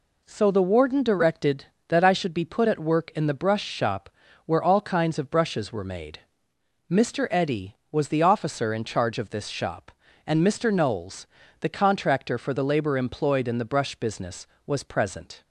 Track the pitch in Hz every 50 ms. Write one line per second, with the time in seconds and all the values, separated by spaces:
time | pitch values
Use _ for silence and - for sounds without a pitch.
0 | _ _ _ _ _ - - - 214 202 185 196 185 180 202 240 269 262 254 285
1 | 254 233 208 175 165 165 160 _ - 147 139 143 - _ _ _ _ - 165 170
2 | 180 190 190 - - 185 156 175 165 - - - 233 220 202 - 160 156 160 165
3 | 160 - _ 156 156 147 143 127 165 190 208 202 - - - - 131 107 98 98
4 | _ - _ _ _ _ - _ _ - 160 160 - 175 190 208 - - 190 170
5 | 165 165 156 - 139 - - 165 165 - - 123 104 - - 107 92 95 92 87
6 | 78 76 80 - _ _ _ _ _ _ _ _ _ _ _ _ _ _ 165 202
7 | 240 - - - 262 - 165 180 175 147 123 101 92 92 _ _ _ _ - 151
8 | 143 - 156 151 160 180 208 - - 156 - - 117 110 110 110 113 - - 135
9 | 120 117 107 - 110 95 - 104 - - - - 120 95 80 - _ - _ _
10 | _ _ _ _ _ - 156 160 165 202 214 - - 233 202 185 156 131 110 87
11 | 85 95 - - - _ _ _ - - _ _ - 151 - - 202 196 202 -
12 | - 170 139 131 - - 131 117 - - 131 127 135 139 147 156 151 151 139 131
13 | 127 120 - - 160 143 139 135 127 120 117 120 117 110 139 139 135 - - _
14 | 127 113 101 - 98 87 - - - _ _ _ _ - 143 127 - _ - 131
15 | 110 95 - 85 80 _ - - _ _